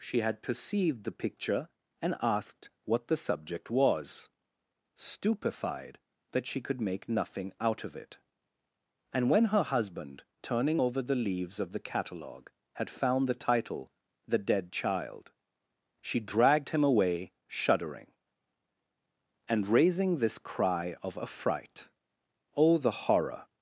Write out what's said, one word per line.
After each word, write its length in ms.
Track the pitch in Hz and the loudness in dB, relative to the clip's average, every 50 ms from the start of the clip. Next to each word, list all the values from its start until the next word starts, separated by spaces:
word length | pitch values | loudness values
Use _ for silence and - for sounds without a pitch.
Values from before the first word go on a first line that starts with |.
She 200 | - - - 120 | -8 -2 -2 0
had 200 | 110 113 107 - | 0 0 -2 -2
perceived 640 | - - 117 - - - - 208 190 170 135 113 101 | -4 -6 -6 -4 -4 -2 0 2 2 0 0 -2 -6
the 140 | 113 - | -8 -6
picture, 500 | - - 123 - _ - - 101 117 160 - _ _ _ _ _ _ | -4 -6 -6 -6 _ -2 0 0 0 -2 -6 _ _ _ _ _ _
and 140 | - 180 - - - | -4 -4 -2 0 0
asked 480 | 120 107 104 - - - _ - - _ _ _ | 2 2 0 -2 -6 -16 _ -20 -20 _ _ _
what 220 | 104 110 120 _ | 0 0 0 _
the 100 | - 165 | -2 -2
subject 520 | - - - 92 78 78 76 85 85 _ - | -2 0 -2 -2 -2 -2 -8 -8 -8 _ -2
was, 600 | 113 127 139 127 90 78 76 73 - - - - _ _ _ _ _ _ _ _ _ _ _ _ _ | 2 4 4 4 4 2 -2 -6 -8 -8 -8 -12 _ _ _ _ _ _ _ _ _ _ _ _ _
stupefied 1040 | - - - - - - 214 226 - - 226 - - - 90 73 67 67 65 65 _ _ _ _ _ _ _ | -12 -12 -12 -10 -2 0 0 0 0 -2 -4 -4 -2 -6 -6 -6 -6 -10 -14 -18 _ _ _ _ _ _ _
that 160 | - 127 123 | -4 -4 -4
she 120 | - - 135 | -2 -6 -6
could 220 | 123 - 139 127 | -4 -4 -4 -2
make 260 | 113 95 92 98 - | -2 -2 -2 -4 -4
nothing 460 | - 113 104 87 - - 101 92 98 - _ | -2 -2 -2 -2 -4 -6 -8 -8 -8 -8 _
out 220 | 113 117 110 - - | -2 -2 -2 -2 -8
of 120 | 90 73 | -10 -10
it; 220 | 76 - _ - _ _ _ _ _ _ _ _ _ _ _ _ _ _ _ _ _ _ _ - | -12 -16 _ -20 _ _ _ _ _ _ _ _ _ _ _ _ _ _ _ _ _ _ _ -2
and 160 | 131 123 123 | 0 2 4
when 240 | 151 214 226 208 196 | 4 4 4 4 2
her 80 | 208 | 0
husband, 640 | 147 - 135 123 110 98 87 87 78 69 69 69 - _ _ _ | 0 2 0 -2 -2 -2 -6 -10 -10 -10 -14 -18 -20 _ _ _
turning 400 | - - 123 117 131 151 160 165 | -6 -2 0 0 0 2 2 2
over 240 | 131 127 120 135 | 0 0 0 -2
the 140 | 123 123 139 | -2 0 0
leaves 420 | 127 117 101 92 90 90 87 - - | 0 0 0 0 -2 -4 -6 -4 -6
of 140 | 98 87 | -6 -4
the 80 | 95 104 | -4 -8
catalogue, 720 | _ - - 107 92 - 90 82 76 67 62 65 - - _ _ _ _ _ | _ -4 -4 -4 -4 -4 -8 -10 -10 -12 -12 -14 -18 -20 _ _ _ _ _
had 140 | - 113 - | -8 -6 -6
found 400 | - - 139 127 127 131 135 127 | -4 -2 0 0 2 2 2 0
the 60 | 123 | 0
title, 560 | - - - 123 120 - - 90 71 67 _ _ _ _ _ _ _ _ - | -2 2 2 2 2 0 -2 -8 -8 -8 _ _ _ _ _ _ _ _ 0
'The 100 | 113 110 | 0 0
Dead 320 | 98 110 107 98 90 90 | 4 2 2 2 2 -4
Child,' 640 | - - - 110 95 90 73 57 52 52 - - _ _ _ _ _ _ _ _ _ _ _ _ _ _ | -8 -4 -2 0 -2 -2 -4 -6 -10 -14 -18 -20 _ _ _ _ _ _ _ _ _ _ _ _ _ _
she 200 | - - - 120 | -10 -4 -4 -4
dragged 480 | 107 98 104 110 120 135 147 151 143 - | -4 0 4 6 6 6 6 4 0 0
him 160 | - 151 147 | 0 2 4
away, 480 | 143 131 107 95 92 87 85 92 - _ _ _ _ | 6 6 4 4 4 2 -2 -4 -8 _ _ _ _
shuddering, 640 | - - - - 107 82 85 78 69 57 53 _ _ _ _ _ _ _ _ _ _ _ _ _ _ _ _ _ _ _ _ _ _ _ _ _ _ _ _ - | -6 0 4 4 4 4 2 -4 -8 -10 -14 _ _ _ _ _ _ _ _ _ _ _ _ _ _ _ _ _ _ _ _ _ _ _ _ _ _ _ _ -2
and 180 | 113 110 98 | 0 0 2
raising 520 | 101 107 123 156 180 170 175 190 185 180 143 | 4 6 6 6 6 4 2 0 0 2 2
this 200 | 117 107 - - | 2 0 0 -4
cry 560 | _ - - - 104 92 90 85 85 90 82 - | _ -10 -2 0 0 2 2 0 -2 -6 -8 -6
of 160 | - 95 - - | -8 -8 -6 -6
affright: 680 | - - - - - - 80 73 - - _ - - _ _ _ _ _ _ _ _ _ _ _ _ _ _ | -10 -10 -10 -2 -2 -2 -2 -2 -6 -12 _ -18 -18 _ _ _ _ _ _ _ _ _ _ _ _ _ _
'Oh, 200 | 143 156 160 165 156 | 4 4 6 4 4
the 300 | 131 117 104 - - - | 2 0 0 0 2 4
horror! 400 | 110 90 78 67 62 - - _ _ _ | 4 4 4 0 -6 -10 -14 _ _ _